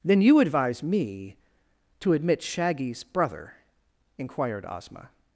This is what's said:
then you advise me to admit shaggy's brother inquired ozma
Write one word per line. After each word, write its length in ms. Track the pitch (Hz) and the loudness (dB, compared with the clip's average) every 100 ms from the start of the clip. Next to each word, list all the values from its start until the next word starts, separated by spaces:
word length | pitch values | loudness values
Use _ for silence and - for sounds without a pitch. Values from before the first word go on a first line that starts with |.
then 180 | 175 196 | 4 6
you 180 | 214 302 | 8 6
advise 420 | 185 143 127 123 | 6 2 0 -2
me 560 | 151 202 117 98 98 - _ _ _ _ _ _ | -2 -2 -2 -8 -14 -18 _ _ _ _ _ _
to 140 | 196 | 0
admit 280 | 156 170 160 | 0 2 -2
shaggy's 600 | - - 175 143 131 117 | -2 -4 -4 -2 -6 -8
brother 500 | - 185 147 78 80 - _ _ _ _ _ - | -8 -2 -2 -4 -18 -20 _ _ _ _ _ -12
inquired 480 | 131 - 127 104 | -10 -6 -4 -6
ozma 440 | 90 90 - 85 85 _ _ | -10 -12 -14 -20 -20 _ _